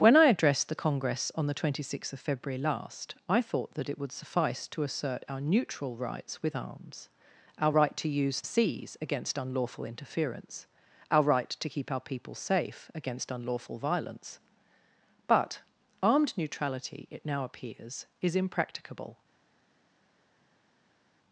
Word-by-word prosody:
When 225 +7 +12
I 320 -2 +12
addressed 150 - +5
the 155 - -3
Congress 135 -6 0
on 160 - +1
the 145 - +1
twenty 145 0 -1
sixth - - -5
of 135 - -9
February 135 -2 -3
last 150 +1 -3 0.2
I 210 +6 +6
thought 235 -1 -2
that - - -3
it 145 +1 -4
would 140 -2 -4
suffice 160 +3 -1
to 155 - -4
assert 140 -3 -2
our 135 -1 -4
neutral 145 - +1
rights 120 0 -6
with - - -1
arms, - - -9 0.5
our 155 0 +5
right 150 -1 +5
to - - -2
use 140 -2 +1
seas 230 -5 +1
against 145 -2 -1
unlawful 130 -2 -2
interference, 140 +3 -5 0.4
our 150 -1 +7
right 130 -4 +4
to 155 - -3
keep 140 -1 -5
our 130 -1 -1
people 130 -3 -8
safe 190 -3 -1
against 130 -5 -5
unlawful 120 -1 -4
violence. 160 +7 -3 0.9
But - - +4 0.4
armed 295 -2 +6
neutrality, 145 -4 -3
it - - -13
now 140 -2 -1
appears, 120 -1 -9 0.2
is 180 0 +1
impracticable. 185 0 -2
145 Hz, 145 wpm, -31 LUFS, 130-155 Hz, 0.9 s, When